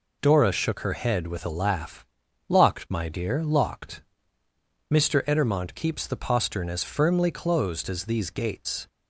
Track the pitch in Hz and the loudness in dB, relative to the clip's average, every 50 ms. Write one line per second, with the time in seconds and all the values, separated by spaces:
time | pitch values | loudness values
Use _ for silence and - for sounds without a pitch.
0 | _ _ _ _ - 143 156 151 120 101 92 - - - 107 - - 104 - - | _ _ _ _ 4 6 6 6 6 4 2 0 -2 -2 -4 -2 -2 -4 -4 0
1 | - 120 110 90 85 82 85 82 - 87 78 85 95 104 95 82 76 - - - | 0 0 0 0 -2 -4 -6 -4 -4 -4 -4 0 0 0 0 0 -4 -10 -14 -20
2 | - _ _ _ _ _ _ _ _ _ 180 190 160 104 - - - _ 95 82 | -20 _ _ _ _ _ _ _ _ _ 6 6 6 6 4 -2 -8 _ -4 -4
3 | 82 82 80 90 87 92 120 156 165 151 151 147 113 - - _ - - - - | -4 -4 -4 -4 -2 -2 -2 -2 -2 0 2 2 2 0 -2 _ -14 -16 -16 -18
4 | _ _ _ _ _ _ _ _ _ _ _ _ _ _ _ _ _ _ 151 156 | _ _ _ _ _ _ _ _ _ _ _ _ _ _ _ _ _ _ 2 2
5 | - - - 139 - - 147 151 143 117 101 92 92 92 - - - 160 156 - | 2 2 0 0 2 2 0 2 2 2 0 0 -2 -6 -6 -4 -4 -4 -4 -4
6 | - - 127 - - - 123 120 - - - 98 87 87 87 90 - - - - | -6 -6 -6 -6 -2 0 0 0 0 -2 -4 -4 -2 -2 -4 -4 -6 -6 0 2
7 | 151 165 180 175 175 175 156 - - 170 175 156 107 90 82 - - - 92 90 | 2 4 4 2 2 0 -2 -4 -2 0 0 2 0 0 -2 -4 -6 -6 -6 -6
8 | - 107 117 113 95 - _ - 117 110 92 - _ - - - - _ _ _ | -4 -2 -2 -2 -2 -4 _ -4 -4 -4 -4 -6 _ -8 -8 -8 -10 _ _ _
9 | _ | _